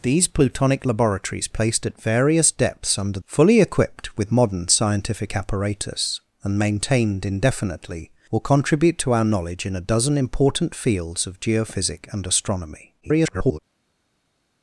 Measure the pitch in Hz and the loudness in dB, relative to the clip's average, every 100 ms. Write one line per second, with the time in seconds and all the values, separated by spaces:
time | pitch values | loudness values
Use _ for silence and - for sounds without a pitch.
0 | 123 156 180 - 131 - 131 135 123 110 | 2 2 2 2 2 2 0 0 -2 0
1 | 113 95 - 98 - - 113 - 110 - | 0 0 -6 -8 -8 -2 -2 -2 -6 -4
2 | 113 117 139 165 156 - 117 - - - | -2 2 2 4 2 2 -2 -2 -6 -4
3 | 98 95 - - 170 233 170 - - - | -2 -6 -4 4 6 6 4 2 0 -4
4 | - - 104 120 117 95 87 - 107 101 | -10 -6 0 4 2 0 0 2 2 0
5 | 101 110 101 101 - 98 101 101 - - | -2 -6 -4 -4 -4 -2 -2 -4 -8 -6
6 | - - _ _ 101 101 104 104 - 131 | -6 -6 _ _ -2 0 0 0 0 2
7 | 110 95 101 98 131 - 104 76 - 87 | 2 -2 -4 0 0 0 -6 -6 -10 -12
8 | 80 _ _ 113 - 143 139 151 170 165 | -12 _ _ -4 2 2 4 2 2 2
9 | - 117 110 104 85 87 101 92 87 113 | 0 2 2 0 -4 -8 -6 -6 -2 0
10 | 127 147 127 - 139 - - - 139 95 | 2 0 0 2 2 2 -4 -2 -2 -2
11 | 85 87 - 90 - 110 101 - 92 80 | -2 -6 -8 -6 -2 -2 -2 -4 -4 -6
12 | - 104 92 - - 92 80 - - _ | -8 -8 -2 -2 -2 -4 -4 -14 -20 _
13 | - 156 160 185 190 - _ _ _ _ | -2 0 2 0 0 -2 _ _ _ _
14 | _ _ _ _ _ _ | _ _ _ _ _ _